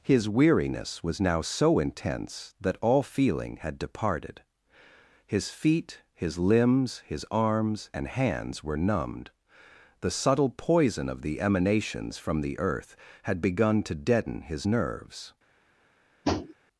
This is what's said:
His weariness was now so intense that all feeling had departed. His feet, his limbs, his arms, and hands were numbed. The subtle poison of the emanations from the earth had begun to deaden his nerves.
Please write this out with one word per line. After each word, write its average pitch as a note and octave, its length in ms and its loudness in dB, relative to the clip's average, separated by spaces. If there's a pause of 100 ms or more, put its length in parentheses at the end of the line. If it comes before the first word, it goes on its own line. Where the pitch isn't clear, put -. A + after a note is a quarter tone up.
His A#2+ 240 4
weariness G2+ 760 2
was E2 180 -2
now E2+ 200 4
so D3+ 360 2
intense C#2 800 -4
that F#2+ 220 -2
all B2+ 220 4
feeling C2+ 560 -2
had D2 200 -8
departed. - 640 -6 (840)
His - 240 -2
feet, - 520 -2 (120)
his E2 240 -4
limbs, A#2+ 680 2
his D2+ 260 -8
arms, A2 640 0
and C#2+ 140 -4
hands C2+ 540 -4
were D2+ 140 -4
numbed. D2+ 540 -2 (720)
The F#2 80 -2
subtle C3+ 400 2
poison B2 580 0
of C2 140 -8
the D2+ 180 -4
emanations F#2+ 800 0
from D#2+ 240 -2
the C#2 160 -4
earth D2 360 -4 (280)
had F#2+ 180 -4
begun G#2+ 440 2
to G2 100 -6
deaden D2+ 480 0
his D#2 260 -4
nerves. D2 680 -4 (1500)